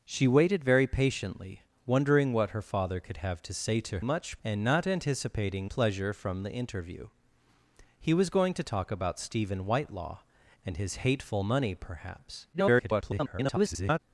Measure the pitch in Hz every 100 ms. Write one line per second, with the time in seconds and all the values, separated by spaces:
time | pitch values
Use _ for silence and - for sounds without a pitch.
0 | - - 131 135 175 196 131 131 135 -
1 | 135 - 98 - 92 98 _ _ - 127
2 | 143 147 139 117 104 110 - 101 92 92
3 | - 95 98 87 - 95 - 110 - 95
4 | 120 165 - - 113 104 110 156 185 185
5 | 147 131 120 - 98 95 98 - 113 98
6 | 98 101 101 92 98 123 123 98 87 -
7 | - _ _ _ _ _ _ _ - _
8 | - 165 180 196 185 180 - 101 90 95
9 | 92 - - 113 101 95 95 127 151 95
10 | 78 82 _ _ _ _ - 87 98 -
11 | 131 135 - 104 98 131 120 87 - 85
12 | 92 87 - - - 165 196 123 98 107
13 | - 101 98 92 135 - 104 87 98 160
14 | _